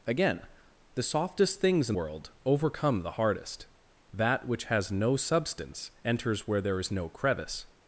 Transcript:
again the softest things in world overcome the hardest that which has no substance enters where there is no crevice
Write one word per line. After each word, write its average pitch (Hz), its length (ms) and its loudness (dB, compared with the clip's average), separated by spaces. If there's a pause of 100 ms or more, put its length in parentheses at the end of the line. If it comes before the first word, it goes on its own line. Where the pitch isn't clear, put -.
again 127 340 2 (540)
the 127 80 0
softest 180 560 0
things 180 280 4
in 107 100 0
world 78 340 -6 (160)
overcome 143 560 2
the 82 160 -6
hardest - 480 -2 (480)
that 113 340 0
which 120 160 -2
has 98 260 0
no 110 280 2
substance - 720 -2 (120)
enters 117 460 0
where 104 140 2
there 95 180 0
is 90 100 -4
no 85 200 -2
crevice - 560 -2 (220)